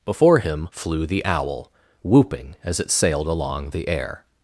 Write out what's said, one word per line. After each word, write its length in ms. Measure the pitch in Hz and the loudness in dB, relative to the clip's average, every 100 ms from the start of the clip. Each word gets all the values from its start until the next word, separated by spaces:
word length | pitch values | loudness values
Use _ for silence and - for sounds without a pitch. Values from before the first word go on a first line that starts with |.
Before 360 | - 101 165 160 | -6 4 6 6
him 300 | 101 76 80 | 2 -4 -8
flew 340 | - - 80 | -8 -4 -4
the 200 | 80 92 | -2 -2
owl, 460 | - 82 69 65 - _ _ _ | -2 -2 -2 -8 -12 _ _ _
whooping 520 | 87 127 95 69 65 - | 4 6 6 -2 -10 -10
as 160 | 87 85 | -6 -4
it 120 | - | -2
sailed 360 | - 90 73 78 | 0 2 2 -2
along 440 | 82 69 69 71 | -2 -2 -6 -6
the 180 | 85 - | -6 -4
air. 380 | 80 62 - _ _ | -4 -4 -10 _ _